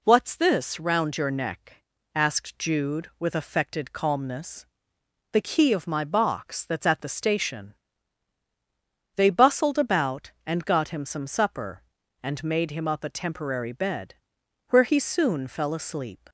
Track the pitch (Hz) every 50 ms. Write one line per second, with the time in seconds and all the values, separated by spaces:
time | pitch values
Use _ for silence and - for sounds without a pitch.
0 | _ 214 233 247 _ - - - 330 359 - 139 - - - - 160 170 170 170
1 | 160 151 143 - 147 139 135 135 131 107 87 _ _ - - _ _ _ _ _
2 | _ _ _ 156 151 151 - - - - _ _ - 165 160 151 143 139 147 160
3 | 165 - _ _ 170 165 - 160 - - - 165 147 _ - 160 135 - - -
4 | - 151 143 139 135 131 123 131 170 - - - - _ _ _ _ _ _ _
5 | _ _ _ _ _ _ - - - - - - 311 277 220 175 - 170 156 151
6 | 151 147 175 214 226 175 104 85 - - - - - _ 170 151 - 175 160 -
7 | - 147 - - - 214 208 202 - - 127 110 95 101 - _ _ _ _ _
8 | _ _ _ _ _ _ _ _ _ _ _ _ _ _ _ _ _ _ _ _
9 | _ _ _ - 196 196 180 - 247 285 - - 320 294 269 302 285 - 196 165
10 | 143 131 131 143 - - _ _ _ - 165 175 - - 185 160 151 - - 151
11 | 143 - - 151 139 139 - - 214 196 _ 139 113 98 85 - _ _ _ _
12 | _ _ _ _ - 131 147 139 156 156 160 165 170 156 147 165 160 160 151 -
13 | - 147 _ - - 170 165 - 156 139 131 123 120 117 127 _ 185 196 170 117
14 | 95 - - _ _ _ _ _ _ _ _ _ _ _ - 254 247 - 294 285
15 | - - - - 320 247 156 143 131 131 - - 151 147 160 160 - - - 151
16 | 131 113 92 _ _ -